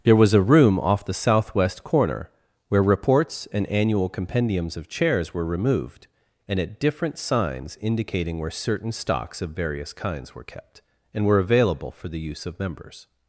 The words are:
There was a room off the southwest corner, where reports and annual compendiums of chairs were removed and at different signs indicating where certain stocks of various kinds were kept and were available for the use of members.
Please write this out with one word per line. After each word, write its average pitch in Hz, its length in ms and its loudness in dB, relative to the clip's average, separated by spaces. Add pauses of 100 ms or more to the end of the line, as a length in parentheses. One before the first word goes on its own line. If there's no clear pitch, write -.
There 113 120 8
was 107 180 6
a 104 80 6
room 107 380 6
off 98 260 0
the 92 80 -6
southwest 107 720 0
corner, 87 480 0 (380)
where 101 120 4
reports 131 720 2
and 104 140 -2
annual 104 420 0
compendiums 95 680 -2
of 82 120 -12
chairs 123 440 -2
were 85 140 -4
removed 85 640 -2 (400)
and 98 100 -2
at 90 220 -6
different 147 380 -2
signs 76 640 -4
indicating 98 580 -4
where 80 100 -6
certain 110 420 -6
stocks - 500 -6
of 85 80 -8
various 78 420 -8
kinds 76 420 -10
were 62 100 -16
kept - 360 -20 (340)
and 104 120 -2
were 104 120 4
available 92 540 2
for - 160 -14
the 80 120 -8
use 78 260 -10
of 82 120 -10
members. - 500 -10 (200)